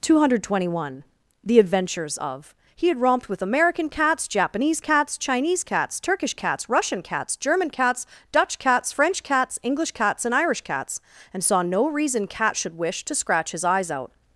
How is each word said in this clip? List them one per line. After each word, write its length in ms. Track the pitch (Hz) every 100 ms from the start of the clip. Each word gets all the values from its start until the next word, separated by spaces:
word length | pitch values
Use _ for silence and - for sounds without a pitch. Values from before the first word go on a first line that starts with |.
Two 180 | - 311
hundred 220 | 294 240
twenty 420 | - 196 180 170
one 200 | 147 135 - _ _ _
THE 160 | 190 233
ADVENTURES 580 | 190 190 185 - 151
OF 400 | - 143 135 151 _ _ -
He 100 | 339
had 120 | 254
romped 300 | 254 254 -
with 140 | 190
American 460 | 190 269 339 339 208
cats, 400 | - 202 220 -
Japanese 500 | 202 165 202 294 320
cats, 380 | - 294 294 -
Chinese 480 | - 247 302 359
cats, 340 | - 180 139 -
Turkish 360 | - 381 -
cats, 340 | - 180 139 -
Russian 340 | 262 - 208
cats, 320 | - 151 127
German 340 | - 269 359 330
cats, 380 | - 247 247 - - _
Dutch 280 | 294 349 -
cats, 340 | 269 247 -
French 320 | - 311 392
cats, 360 | - 269 254 -
English 300 | 233 277 330
cats, 340 | - 208 - 240
and 80 |
Irish 260 | 254 330 240
cats, 400 | - 139 - - _ - -
and 100 | 190
saw 200 | - 190
no 260 | 175 180 294
reason 380 | 294 302 247 196
cat 300 | - 220 -
should 200 | 180 165
wish 280 | 170 -
to 100 | -
scratch 380 | 302 - 170 160
his 120 | 170
eyes 260 | 175 190 175
out. 200 | 139 127 _ _